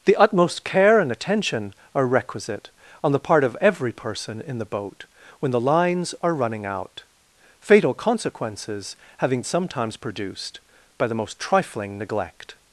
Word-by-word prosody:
The 195 - +7
utmost 200 -5 +4
care 200 +5 +7
and 200 - +1
attention 120 - -2 0.2
are 135 -2 +2
requisite, 125 -2 -3 0.3
on 155 - +3
the 140 - +3
part 155 +1 +4
of 125 -4 0
every 175 - +3
person 110 -1 -8
in 130 -4 -8
the 110 - -5
boat, 100 -2 -8 0.4
when 140 - -1
the 120 - +2
lines 170 +6 +2
are 170 -1 +2
running 115 -7 -3
out; 95 -1 -7 0.6
fatal 205 0 +7
consequences 110 - -4 0.2
having 130 -5 0
sometimes 145 - -3
produced - - -9 0.4
by - - +1
the 115 - -4
most 110 -2 -5
trifling 110 - -1
neglect. 110 -1 -7
130 Hz, 150 wpm, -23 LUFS, 110-180 Hz, 0.6 s, The